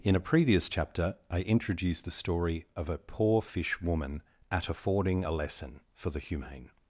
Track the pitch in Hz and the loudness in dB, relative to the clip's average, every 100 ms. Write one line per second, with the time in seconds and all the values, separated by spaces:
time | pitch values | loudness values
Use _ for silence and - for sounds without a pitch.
0 | 104 95 - 160 151 92 - - 78 - | 4 2 4 4 6 4 4 -2 -2 0
1 | 85 - _ 87 104 113 - 87 90 82 | -2 -2 _ -4 2 2 2 -2 0 -2
2 | 87 - - 85 85 82 - - 80 80 | -4 -6 -2 0 0 -2 -6 -8 -6 -6
3 | - - 107 110 - 92 82 - 85 80 | -8 0 4 4 0 -4 -4 -2 0 0
4 | 69 73 _ _ _ 92 - 82 - 98 | -2 -8 _ _ _ -4 -2 -4 0 0
5 | 92 92 80 80 73 - 67 64 _ - | 2 0 0 -2 -4 -6 -10 -14 _ -8
6 | 87 73 - 73 67 67 - _ | -6 -6 -6 -6 -6 -14 -18 _